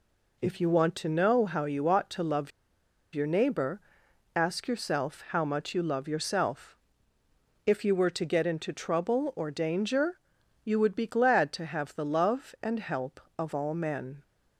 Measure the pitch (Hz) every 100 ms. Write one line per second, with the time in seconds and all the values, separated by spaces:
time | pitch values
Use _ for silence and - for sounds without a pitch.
0 | _ _ _ _ 180 - 170 165 165 -
1 | 160 156 196 247 208 160 147 143 151 190
2 | - - 165 147 143 _ _ _ _ _
3 | _ 147 147 175 269 175 135 196 _ _
4 | _ _ _ 170 170 - - 240 - 147
5 | 139 - - 175 151 147 - 185 170 135
6 | 147 156 - 196 127 - - _ _ _
7 | _ _ _ _ _ _ - 208 208 185
8 | 180 - 156 170 165 160 - 156 - 165
9 | 180 240 294 - 156 143 160 175 214 262
10 | 311 370 _ _ _ _ - 214 214 190
11 | 226 226 254 220 147 - 160 156 147 -
12 | 147 160 185 262 - - 220 226 190 143
13 | 131 - _ - 160 147 147 165 160 139
14 | 127 143 _ _ _